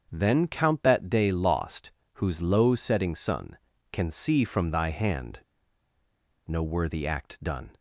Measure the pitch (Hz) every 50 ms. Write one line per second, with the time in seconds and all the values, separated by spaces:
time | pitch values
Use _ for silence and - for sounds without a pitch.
0 | _ _ - 80 95 104 123 151 175 165 - - 156 156 156 147 - 131 127 -
1 | - 92 104 110 104 101 92 87 90 90 78 52 50 - - - - - _ _
2 | _ _ _ - 104 92 82 78 85 87 95 107 117 123 127 117 - - 113 98
3 | 95 87 82 - - - 85 55 50 - - - _ _ _ _ _ _ - -
4 | 90 82 - - - - 156 143 120 - - 104 87 82 78 80 82 80 78 -
5 | 110 104 85 67 62 58 52 - _ _ _ _ _ _ _ _ _ _ _ _
6 | _ _ _ _ _ _ _ _ _ - 80 82 82 78 80 87 85 80 - 80
7 | 71 76 78 69 - _ - - - 87 71 64 55 52 - _